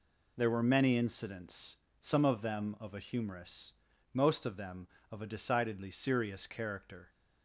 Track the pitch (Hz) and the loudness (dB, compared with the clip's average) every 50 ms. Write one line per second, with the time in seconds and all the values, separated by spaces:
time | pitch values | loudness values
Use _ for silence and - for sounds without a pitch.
0 | _ _ _ _ _ _ _ - 120 117 117 117 117 120 135 135 135 131 123 120 | _ _ _ _ _ _ _ 2 4 4 4 4 4 6 6 6 6 6 6 4
1 | 120 113 - - - 98 98 92 90 - - - - - - _ _ _ _ _ | 2 0 -2 -4 -6 -6 -8 -10 -12 -12 -10 -10 -10 -12 -14 _ _ _ _ _
2 | - - - 147 147 139 123 104 107 113 107 107 104 104 104 - 113 104 101 98 | -2 0 4 4 6 4 4 2 0 -2 0 0 -2 -4 -4 -6 -10 -10 -10 -10
3 | - - - 120 113 101 92 87 87 - - - - - _ _ _ _ _ _ | -8 -4 -2 -2 -2 -2 -6 -8 -12 -12 -12 -12 -12 -14 _ _ _ _ _ _
4 | _ _ - 123 139 156 151 - - 123 98 92 101 92 90 92 90 _ _ _ | _ _ 0 4 4 4 4 2 -4 -6 -6 -6 -8 -8 -8 -10 -14 _ _ _
5 | _ _ 113 101 110 101 107 101 - - 127 120 120 110 107 95 98 95 92 - | _ _ -10 -10 -8 -8 -6 -6 0 2 2 2 2 0 -4 -6 -8 -8 -8 -4
6 | - 139 131 123 113 101 98 95 - - - - 113 107 101 95 _ - 95 87 | 0 2 2 2 0 -2 -6 -10 -10 -10 -6 -6 -6 -4 -6 -8 _ -16 -18 -18
7 | 90 _ _ _ _ _ _ _ | -18 _ _ _ _ _ _ _